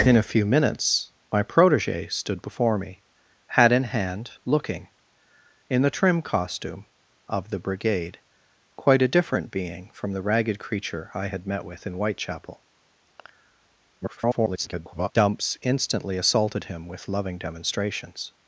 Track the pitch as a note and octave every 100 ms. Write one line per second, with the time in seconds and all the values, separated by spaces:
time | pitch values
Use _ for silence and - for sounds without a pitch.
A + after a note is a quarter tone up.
0 | B2+ A#2+ - A2+ G2+ C3+ B2+ - - -
1 | - _ _ G#2 G2+ - F3+ C3 - F2
2 | F2+ - - F#2 - - A#2+ G#2 F2+ F#2
3 | _ _ _ _ _ - A#2+ B2 B2 A#2+
4 | F#2+ F#2 A#2+ - - D3 - F2 F#2 _
5 | _ _ _ _ _ _ _ B2+ C#3 -
6 | F#3 E3+ - G2 F2+ - F2 F2 G#2 _
7 | _ _ - G#2 G2 G2+ G2 F#2+ A2+ G2
8 | E2+ - _ _ _ _ _ - - C3+
9 | B2+ E3+ E3+ G#2+ D#2+ F#2+ F2 F2 F#2 -
10 | G2+ G2 G2 A2+ A2 G2+ - G2+ - D#2+
11 | - G2 G2 F#2 G2 G2 F2 E2+ - F2+
12 | G#2+ G2+ - D#2+ - - _ _ _ _
13 | _ - - _ _ _ _ _ _ _
14 | F#2 - A#2+ B2 G#2+ F#2 - E2+ E2 -
15 | F#2 - G#2 G#2 - - B2+ C3+ - A2
16 | G2 F#2 - A2+ G#2+ G#2+ - E2+ E2+ F#2
17 | - G2+ F#2+ F2+ F#2 E2 E2 - G2+ -
18 | - - - _